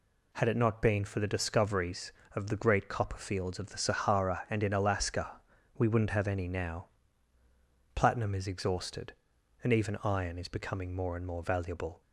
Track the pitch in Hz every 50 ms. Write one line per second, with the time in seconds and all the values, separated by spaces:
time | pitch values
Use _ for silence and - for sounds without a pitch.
0 | _ _ _ _ _ _ _ - 127 117 110 117 120 113 107 - - 117 104 101
1 | 98 - - - 104 98 - 98 - - - 120 107 104 104 95 87 87 92 -
2 | - - - - - - - 113 98 104 107 101 - 113 104 98 - - - -
3 | 104 - - - - - 101 95 90 87 90 - 98 - - - - - 98 -
4 | - - 104 98 95 92 90 - - - 110 104 104 98 104 98 98 101 101 -
5 | - - - 98 - - - - _ _ _ _ _ _ _ - 123 110 110 117
6 | 107 95 92 107 98 101 98 98 90 87 92 92 90 85 82 90 - _ _ _
7 | _ _ _ _ _ _ _ _ _ _ _ _ _ _ _ _ _ _ _ -
8 | - 123 - 123 110 101 98 95 95 101 92 - - 104 92 87 - - - -
9 | - - - _ _ _ _ _ _ _ _ _ - 127 117 110 104 - 101 -
10 | - 107 98 95 92 87 85 90 87 - - 107 - - - 95 92 90 90 95
11 | 92 90 87 87 90 90 85 87 85 - 92 90 85 87 85 78 78 80 80 -
12 | _ _